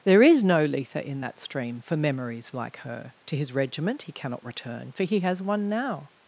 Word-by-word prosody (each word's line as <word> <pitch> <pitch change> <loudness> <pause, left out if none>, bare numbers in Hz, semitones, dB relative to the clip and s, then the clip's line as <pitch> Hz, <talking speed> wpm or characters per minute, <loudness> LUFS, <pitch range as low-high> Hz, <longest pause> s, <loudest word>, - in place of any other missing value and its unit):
There 195 +4 +9
is 305 -4 +9
no 170 -5 +6
Lethe 135 -4 -3
in 140 -2 -5
that 125 - -8
stream 120 -4 -6
for 165 +7 -3
memories 125 -6 -2
like - - -7
her. - - -11
To - - -2
his 145 -3 -3
regiment 150 - -2
he 165 - -14
cannot 130 -3 -8
return, 120 +1 -9
for 195 - -1
he 210 +2 +2
has 185 0 0
one 205 +1 -1
now. 220 - -3
150 Hz, 210 wpm, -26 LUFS, 130-200 Hz, -, There